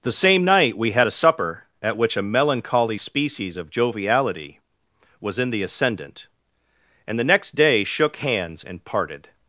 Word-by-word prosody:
The - - -2
same 190 -1 +5
night 190 -10 +4
we 115 0 -1
had 125 +1 +4
a 110 - -1
supper, 95 - +1 0.2
at 110 0 -3
which 115 0 0
a - - -1
melancholy 120 0 0
species 105 -7 -4
of 85 -4 -11
joviality 105 - -2 0.6
was - - -6
in 125 0 -1
the 105 -4 -3
ascendant, 95 - -3 0.8
and 110 - -5
the 120 - 0
next 195 -1 +2
day 150 -9 +4
shook 150 +7 -1
hands 90 - -4
and 90 -2 -14
parted. - - -6
115 Hz, 165 wpm, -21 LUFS, 100-145 Hz, 0.8 s, same